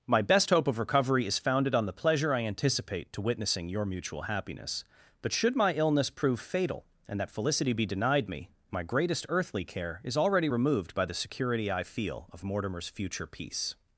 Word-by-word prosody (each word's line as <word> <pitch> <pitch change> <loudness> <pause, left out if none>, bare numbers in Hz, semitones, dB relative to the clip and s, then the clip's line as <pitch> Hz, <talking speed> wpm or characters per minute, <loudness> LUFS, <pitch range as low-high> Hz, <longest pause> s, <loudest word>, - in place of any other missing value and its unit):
my - - +5
best 195 +1 +6
hope 170 -5 +5
of 125 -5 +1
recovery 130 0 +3
is 100 - +2
founded 135 0 +2
on 115 - +3
the 95 - -5
pleasure 160 - +2
I 125 -3 +1
anticipate 110 +5 -1
to - - -6
witnessing 100 -6 0
your 105 +3 -2
mutual 95 -2 -6
happiness: - - -4 0.4
but - - -3
should 230 +3 +3
my 200 - +4
illness 150 -3 +3
prove 130 -6 0
fatal, 185 - -3 0.2
and 100 - -5
that 100 - -3
felicity 135 +1 +1
be 115 -1 +1
denied 115 +6 +2
me, 95 - -9 0.2
my 90 - -3
greatest 145 - 0
earthly 165 - 0
care 85 -2 -7
is 125 +2 -3
already 180 -1 +4
removed 125 - +1
by 95 - +2
the 90 -1 -7
security 120 +1 -2
I 90 -2 -1
feel - - -6
of - - -17
Mortimer's 100 -4 -4
future 95 -5 -6
peace. - - -4
120 Hz, 195 wpm, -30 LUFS, 100-150 Hz, 0.4 s, best